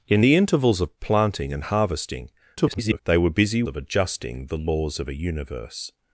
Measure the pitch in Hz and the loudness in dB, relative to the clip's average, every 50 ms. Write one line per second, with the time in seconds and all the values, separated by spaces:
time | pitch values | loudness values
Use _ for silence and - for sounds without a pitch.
0 | _ _ 104 104 110 131 147 180 202 196 - 147 131 123 104 90 90 - _ _ | _ _ 4 6 6 6 6 4 4 4 2 2 4 2 2 2 0 -4 _ _
1 | - - 107 107 107 104 - - 69 69 71 73 78 - 104 107 107 92 80 69 | -2 0 2 2 2 2 0 -4 -6 -6 -6 -8 -6 -2 0 0 0 0 -2 -6
2 | - - - 64 62 - _ _ _ _ _ - 165 143 - - 110 110 107 - | -6 -10 -10 -12 -12 -14 _ _ _ _ _ 0 0 0 0 -2 -2 -2 -2 -2
3 | _ - 85 85 85 87 78 104 107 104 110 117 120 80 69 73 67 _ - 101 | _ 2 4 4 4 4 4 2 2 2 2 -2 -2 -2 -4 -8 -10 _ -2 -2
4 | 92 - - - - 60 60 65 65 65 82 80 78 82 80 78 78 76 - - | 0 -2 -4 -8 -10 -10 -10 -10 -8 -8 -6 -4 -2 -2 -2 -2 -2 -4 -4 -6
5 | 69 67 69 71 82 87 80 76 71 - 71 60 57 - - - - - _ _ | -8 -8 -6 -6 -6 -4 -4 -6 -8 -8 -10 -12 -12 -12 -14 -14 -16 -16 _ _
6 | _ _ | _ _